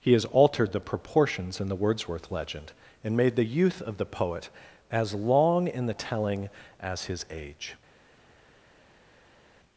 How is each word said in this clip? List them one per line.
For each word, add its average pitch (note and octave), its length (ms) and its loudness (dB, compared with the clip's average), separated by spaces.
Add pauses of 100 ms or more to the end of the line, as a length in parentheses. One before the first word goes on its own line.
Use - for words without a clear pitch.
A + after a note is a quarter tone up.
He B2 120 6
has A2 120 4
altered B2+ 460 4
the G#2 80 -2
proportions F#2+ 800 -2
in G2 80 -4
the G2 60 -2
Wordsworth G2+ 560 -4
legend, D#2 400 -8 (320)
and A2 120 -2
made A#2+ 200 4
the A#2+ 100 4
youth D#3+ 380 0
of G#2 160 -8
the G2+ 60 0
poet F2 440 -4 (420)
as A2+ 220 -2
long D3 540 4
in B2+ 180 -4
the A2+ 80 -2
telling G2+ 560 -2 (320)
as F#2 240 -6
his F2+ 240 -6
age. D2+ 460 -12 (2000)